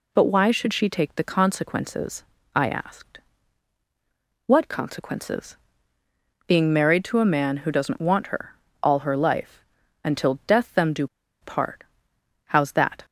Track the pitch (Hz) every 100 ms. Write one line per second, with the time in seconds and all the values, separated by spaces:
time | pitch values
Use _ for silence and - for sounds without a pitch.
0 | _ - 190 190 202 233 226 - 202 -
1 | 151 - - - 190 - - - - -
2 | - - _ _ _ - 127 - - -
3 | - - _ _ _ _ _ _ _ _
4 | _ _ _ _ - 277 - - 143 -
5 | - - - 50 - - _ _ _ _
6 | _ _ _ _ - 175 160 156 151 175
7 | - 233 220 147 139 143 160 143 139 -
8 | 160 190 - - - _ _ _ - 143
9 | 143 139 156 - - - _ _ _ _
10 | - 147 170 135 - 220 - - 165 151
11 | 143 _ _ _ - - 131 - - _
12 | _ _ _ _ _ 151 143 - - -
13 | -